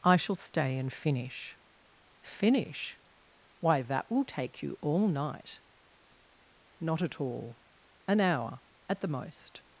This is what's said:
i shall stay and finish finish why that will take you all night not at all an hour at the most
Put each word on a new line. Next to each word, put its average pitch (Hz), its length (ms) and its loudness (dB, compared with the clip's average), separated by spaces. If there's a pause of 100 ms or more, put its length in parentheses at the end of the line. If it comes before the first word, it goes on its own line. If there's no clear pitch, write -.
i 180 140 8
shall 185 180 0
stay 135 420 0
and 131 140 -2
finish - 640 -2 (640)
finish - 800 0 (600)
why 160 220 4
that 131 280 -2
will 262 160 2
take - 380 -6
you 139 180 -6
all 175 260 2
night 147 520 -4 (1200)
not 160 220 -2
at 170 200 -4
all 120 380 -6 (480)
an 208 120 4
hour 127 420 0 (280)
at 202 120 -2
the - 60 -2
most - 540 -8 (200)